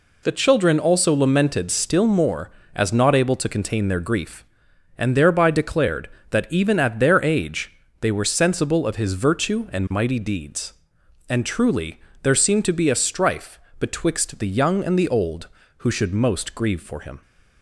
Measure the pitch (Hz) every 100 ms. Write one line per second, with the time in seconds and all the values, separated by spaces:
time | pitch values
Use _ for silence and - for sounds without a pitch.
0 | _ _ - 165 - 262 180 151 147 180
1 | 175 143 135 139 143 104 90 - - 165
2 | 226 196 147 78 80 - - - 101 117
3 | 131 139 127 127 - 110 95 110 98 90
4 | 87 113 78 - _ _ _ _ _ -
5 | 120 131 165 170 165 156 151 160 120 73
6 | - - - 110 - 175 196 202 127 110
7 | 131 185 151 151 78 78 - _ _ _
8 | 113 104 104 - 170 180 147 165 117 101
9 | 104 95 135 165 - 214 214 95 95 98
10 | 120 127 104 95 73 - - _ _ _
11 | _ _ - 123 113 - 240 123 80 -
12 | - - 135 135 - 208 202 170 156 120
13 | - - 180 80 - - - - 120 -
14 | 170 - - - 104 101 147 190 170 180
15 | 180 120 85 82 - _ _ _ 120 -
16 | 101 101 123 92 - - 113 87 - 76
17 | 71 65 _ _ _ _